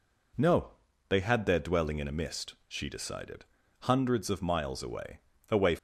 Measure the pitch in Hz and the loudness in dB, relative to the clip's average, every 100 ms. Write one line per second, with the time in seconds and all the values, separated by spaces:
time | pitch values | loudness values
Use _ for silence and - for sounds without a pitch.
0 | _ _ _ - 160 156 - _ _ _ | _ _ _ 0 4 4 0 _ _ _
1 | _ 98 98 120 95 85 82 87 78 76 | _ 0 2 2 4 2 4 2 2 -2
2 | 71 76 73 - - - _ - 69 - | -4 -4 -4 -8 -12 -16 _ -10 -8 -8
3 | - 50 50 - - _ _ _ - 131 | -10 -10 -12 -16 -20 _ _ _ 0 2
4 | 127 120 90 95 87 85 69 65 64 53 | 2 0 0 -2 0 0 -2 -6 -8 -8
5 | 50 - _ _ _ 110 95 - | -10 -16 _ _ _ 4 4 4